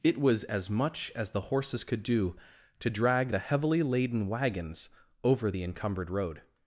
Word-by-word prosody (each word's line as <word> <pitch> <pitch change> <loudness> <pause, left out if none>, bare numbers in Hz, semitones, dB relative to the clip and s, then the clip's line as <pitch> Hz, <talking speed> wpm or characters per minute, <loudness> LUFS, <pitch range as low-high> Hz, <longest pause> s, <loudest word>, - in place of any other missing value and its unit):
It 165 -1 +4
was 130 -6 +4
as 100 -2 -2
much 135 +9 -1
as 110 -4 -3
the 100 -1 -4
horses 135 -2 +1
could 120 -4 -3
do 105 -6 +1 0.4
to - - 0
drag 125 +2 +3
the 95 - +2
heavily 155 +8 +2
laden 125 -5 +1
wagons 100 - -1 0.3
over 120 -5 +4
the 95 -2 -4
encumbered 90 0 -4
road. 90 -6 -3
115 Hz, 170 wpm, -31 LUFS, 95-130 Hz, 0.4 s, It